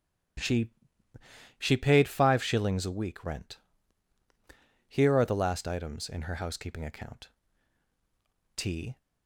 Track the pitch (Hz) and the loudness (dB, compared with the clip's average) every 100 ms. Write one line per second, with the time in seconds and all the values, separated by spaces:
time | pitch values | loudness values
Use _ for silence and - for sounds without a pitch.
0 | _ _ _ - - 120 113 _ _ _ | _ _ _ -8 0 0 0 _ _ _
1 | _ - - - - _ - 127 143 143 | _ -20 -20 -20 -20 _ 0 2 6 6
2 | 139 - 135 131 - 117 104 95 90 92 | 4 4 4 4 2 0 2 0 -2 -4
3 | 104 - 87 78 - - _ _ _ _ | -6 -6 -8 -8 -12 -20 _ _ _ _
4 | _ _ _ _ _ - _ _ _ - | _ _ _ _ _ -20 _ _ _ 2
5 | 139 135 117 101 92 90 85 87 82 73 | 4 6 4 2 0 -2 -4 -6 -6 -8
6 | - 87 80 85 87 - 90 82 78 - | -8 -8 -6 -6 -6 -8 -10 -8 -10 -10
7 | - - - _ _ _ _ _ _ _ | -16 -16 -20 _ _ _ _ _ _ _
8 | _ _ _ _ _ - 104 82 98 - | _ _ _ _ _ -8 -6 -6 -8 -14
9 | _ _ | _ _